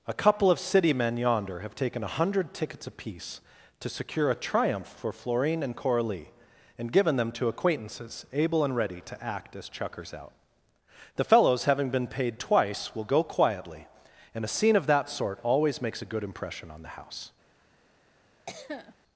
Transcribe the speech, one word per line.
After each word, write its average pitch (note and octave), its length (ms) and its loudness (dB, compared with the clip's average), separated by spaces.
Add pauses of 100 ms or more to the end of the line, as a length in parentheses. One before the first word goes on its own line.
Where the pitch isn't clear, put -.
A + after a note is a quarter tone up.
A A#2 60 -4
couple G#3 360 4
of F3 100 4
city E3 340 4
men A#2+ 240 2
yonder G#2+ 420 0
have G2+ 160 -10
taken A#2+ 280 -2
a F#2+ 100 -4
hundred F#3 420 0
tickets - 320 -6
apiece - 520 -10 (400)
to B2 100 -6
secure - 420 -2
a A#2+ 40 2
triumph D#3 520 0
for - 240 -6
Florine C3+ 500 0
and B2+ 140 -4
Coralie, A2+ 560 0 (460)
and A#2+ 140 -6
given E3 260 4
them A#2 160 0
to B2+ 140 0
acquaintances - 880 -2
able D#3 320 2
and C3+ 100 -2
ready F#2+ 260 0
to - 220 -14
act G#2 320 -6
as G2 140 -10
chuckers - 420 -8
out. D2 220 -12 (840)
The C3+ 60 0
fellows, D3+ 420 6
having C#3 260 2
been B2+ 160 0
paid A#2+ 320 -4
twice, A#2 560 0
will A2 80 -4
go C#3 200 2
quietly, F#2+ 640 0 (460)
and A2+ 100 -4
a A2 60 -4
scene A3 260 4
of D#3 120 2
that C#3+ 220 2
sort G2+ 340 -4
always C#3 400 2
makes A2 180 -4
a F#2+ 80 -10
good A2 140 -2
impression F2+ 480 -8
on D#2 100 -14
the D#2 140 -12
house." - 360 -14 (1800)